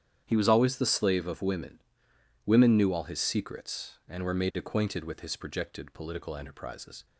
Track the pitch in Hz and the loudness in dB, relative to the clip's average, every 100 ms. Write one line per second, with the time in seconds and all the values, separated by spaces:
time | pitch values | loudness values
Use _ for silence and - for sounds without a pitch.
0 | _ _ _ 110 104 113 123 - 120 - | _ _ _ 2 6 6 4 0 -2 0
1 | 101 92 87 82 95 92 67 - _ _ | 2 0 -2 -4 -2 -2 -6 -16 _ _
2 | _ _ _ _ - 113 123 107 98 87 | _ _ _ _ 4 6 8 6 4 0
3 | 80 82 - 107 - - - - - _ | -6 -6 -4 -4 -6 -14 -12 -14 -14 _
4 | - 90 90 92 92 107 - 110 107 90 | -12 -6 -2 0 0 -2 -4 -2 -2 -4
5 | 78 - 80 - 78 87 - - 73 - | -8 -10 -10 -10 -8 -8 -8 -10 -16 -12
6 | 80 85 - 76 67 - 62 57 - - | -8 -8 -8 -10 -12 -12 -12 -12 -16 -20
7 | _ | _